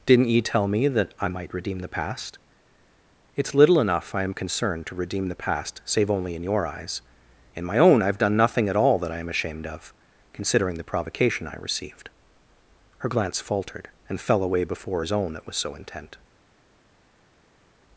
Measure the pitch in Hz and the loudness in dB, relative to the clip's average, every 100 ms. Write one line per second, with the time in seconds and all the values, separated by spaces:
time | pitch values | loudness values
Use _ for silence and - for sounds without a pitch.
0 | - 123 123 117 113 110 98 104 143 123 | 8 6 8 4 2 0 2 2 2 2
1 | 95 - 92 90 87 90 95 92 90 - | -2 -2 -4 -4 -6 -6 -6 -6 -6 -6
2 | 80 120 - - _ _ _ _ _ _ | -6 -6 -12 -16 _ _ _ _ _ _
3 | _ _ _ - 139 139 151 170 107 85 | _ _ _ -6 0 6 8 8 4 0
4 | - 101 95 95 92 - 110 82 80 90 | -2 -2 -2 -4 -6 -2 -2 -2 -6 -6
5 | 90 98 95 90 - 78 - - - - | -4 -2 -4 -4 -4 -4 -6 -14 -4 0
6 | 101 98 90 82 87 104 80 82 85 - | 0 0 -4 -6 -2 -2 -2 -6 -10 -12
7 | _ _ _ _ _ - 87 107 175 131 | _ _ _ _ _ -10 -2 4 6 8
8 | 98 101 104 107 117 - 101 98 131 98 | 4 2 2 4 4 2 0 2 2 2
9 | 85 82 82 - 82 80 78 78 - _ | -2 -6 -6 -4 -6 -8 -10 -10 -16 _
10 | _ _ _ - 104 117 95 82 - 90 | _ _ _ -8 0 2 2 -4 -4 -4
11 | 82 - 123 - 80 - - - 73 - | -4 0 0 0 -8 -10 -6 -6 -8 -16
12 | - _ _ _ _ _ _ _ _ _ | -20 _ _ _ _ _ _ _ _ _
13 | 127 117 95 - - 101 - - - _ | -2 0 0 -4 -2 -2 -2 -12 -16 _
14 | - 101 - 107 92 92 87 90 - 90 | -8 -6 0 2 2 0 0 -6 -4 -4
15 | 82 104 92 80 - - 73 73 - 80 | 0 -2 -2 -6 -8 -6 -6 -10 -14 -14
16 | 73 - _ _ _ _ _ _ _ _ | -14 -20 _ _ _ _ _ _ _ _
17 | _ _ _ _ _ _ _ _ _ | _ _ _ _ _ _ _ _ _